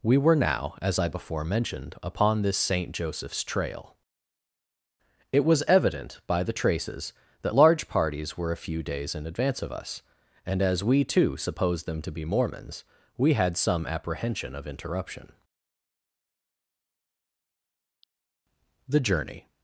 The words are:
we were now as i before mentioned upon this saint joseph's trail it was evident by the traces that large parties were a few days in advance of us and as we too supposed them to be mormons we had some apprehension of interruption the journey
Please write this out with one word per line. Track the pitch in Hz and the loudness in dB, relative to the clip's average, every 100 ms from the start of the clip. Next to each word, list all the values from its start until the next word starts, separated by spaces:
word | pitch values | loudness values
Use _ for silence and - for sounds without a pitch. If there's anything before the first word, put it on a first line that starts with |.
we | 107 139 | 4 4
were | 143 | 6
now | 160 90 60 69 - | 4 4 0 -4 -2
as | 95 92 | 0 2
i | 85 | 0
before | 85 - 78 | -2 -4 -4
mentioned | 80 107 117 71 71 - | 0 0 -2 -6 -8 -8
upon | 90 - 107 107 | -10 2 2 4
this | 101 - | 0 0
saint | - 90 - | 0 0 -2
joseph's | 87 82 - - - | -4 -6 -6 -8 -8
trail | - 101 80 - - _ _ _ _ _ _ _ _ _ _ _ _ _ _ | -4 -2 -2 -6 -14 _ _ _ _ _ _ _ _ _ _ _ _ _ _
it | 143 | 2
was | 147 151 143 | 4 4 6
evident | 185 113 71 60 - - | 6 4 0 -10 -14 -2
by | 87 | 0
the | 92 | 0
traces | - 113 82 - - - _ _ _ | 0 0 0 -4 -8 -12 _ _ _
that | 90 | 0
large | 117 156 170 - | 6 6 6 0
parties | 98 80 73 78 - | 0 0 -2 -6 -6
were | 85 | -4
a | 87 | -4
few | - 82 | -4 -4
days | 76 71 73 | -4 -6 -6
in | 78 78 | -6 -6
advance | 82 135 - | -2 -2 -2
of | 71 | -6
us | 55 - - _ _ _ _ | -8 -10 -14 _ _ _ _
and | - 95 | -4 2
as | 95 90 | 2 2
we | 101 139 | 2 2
too | 139 - 113 | 4 2 2
supposed | 67 - 80 90 85 | 0 -6 0 0 0
them | - 80 | -4 -6
to | 80 | -6
be | 76 | -6
mormons | 78 104 110 - - - _ _ _ - | -2 0 0 -4 -12 -16 _ _ _ 0
we | 143 | 2
had | 117 90 85 | 4 2 0
some | - 85 | 0 0
apprehension | 69 80 - 80 120 113 - | -2 -4 -4 -4 -4 -4 -6
of | 71 76 | -8 -8
interruption | - - 90 - - - _ _ _ _ _ _ _ _ _ _ _ _ _ _ _ _ _ _ _ _ _ _ _ _ _ _ _ _ _ _ _ _ _ _ _ - | -10 -6 -6 -6 -12 -16 _ _ _ _ _ _ _ _ _ _ _ _ _ _ _ _ _ _ _ _ _ _ _ _ _ _ _ _ _ _ _ _ _ _ _ 0
the | 143 | 0
journey | 113 85 64 92 _ _ | 2 0 -2 -12 _ _